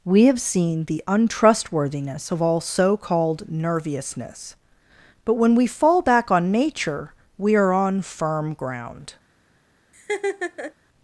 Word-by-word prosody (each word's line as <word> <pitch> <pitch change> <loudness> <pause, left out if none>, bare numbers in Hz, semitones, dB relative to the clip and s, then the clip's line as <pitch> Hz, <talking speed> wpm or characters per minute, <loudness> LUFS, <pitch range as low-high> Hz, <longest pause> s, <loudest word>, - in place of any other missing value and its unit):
We 200 +5 +6
have 260 -2 +4
seen 165 -8 -1
the 155 0 -5
untrustworthiness 165 -10 +1
of 175 -2 -3
all 165 0 +2
so 185 +4 +1
called 165 -4 -2
nerviousness; 160 -4 -6 0.7
but 225 -1 +2
when 230 0 +4
we 245 +1 +4
fall 320 +9 +3
back 240 - +3
on 180 0 +3
Nature 190 - -2 0.2
we 210 +2 +2
are 195 -3 +4
on 190 +1 0
firm 155 -3 -5
ground. 130 -5 -11
180 Hz, 120 wpm, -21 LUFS, 160-220 Hz, 0.7 s, We